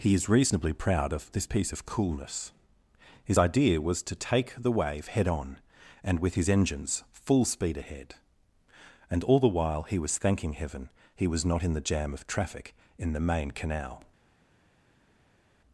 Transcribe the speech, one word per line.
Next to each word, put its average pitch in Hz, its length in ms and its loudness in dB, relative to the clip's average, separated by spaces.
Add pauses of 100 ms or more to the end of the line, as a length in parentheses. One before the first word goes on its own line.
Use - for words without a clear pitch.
He 98 140 6
is 90 120 0
reasonably 101 460 4
proud 76 400 0
of - 180 -6
this - 140 -4
piece - 300 -2
of - 120 -12
coolness. - 680 -4 (720)
His 98 120 2
idea 87 460 4
was 85 220 -2
to - 120 -8
take - 400 -2
the 123 160 -2
wave 76 360 -2
head 98 200 0
on 69 320 -4 (440)
and 90 160 0
with 87 160 0
his 90 120 2
engines 87 640 0
full 135 340 2
speed 80 340 -4
ahead. 69 380 -14 (960)
And 87 140 0
all 135 160 6
the 113 160 4
while 78 280 0
he 98 140 -2
was 76 200 -4
thanking 98 340 0
heaven 71 400 -10 (240)
he 95 100 0
was 82 200 0
not 85 180 2
in 87 80 2
the 76 140 -2
jam 76 260 -2
of - 140 -12
traffic - 500 -6 (220)
in 82 160 -2
the 76 100 -2
main 80 280 0
canal. 76 540 -6 (1700)